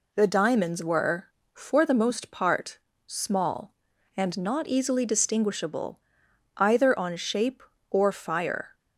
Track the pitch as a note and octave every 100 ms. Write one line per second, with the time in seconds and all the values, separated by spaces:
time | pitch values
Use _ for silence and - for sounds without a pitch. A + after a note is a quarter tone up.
0 | _ - G#3 G3 G#3+ B3 E3+ E3+ E3 E3
1 | - F3 - _ _ - - C#4 D#4 C4
2 | A3+ A#3+ - - F3+ D#3 - - _ _
3 | _ - - G3 E3+ - - _ _ _
4 | _ - F#3+ F#3+ F#3 C#4+ D#4 C4 C4 B3+
5 | A#3 G#3+ - A3 G#3 - D#3+ C3+ - -
6 | _ _ _ _ _ - G3+ A#3 C4+ -
7 | F3+ E3+ - G3+ B3 B3+ - _ _ G3
8 | G3+ - - E3 E3+ - - _ _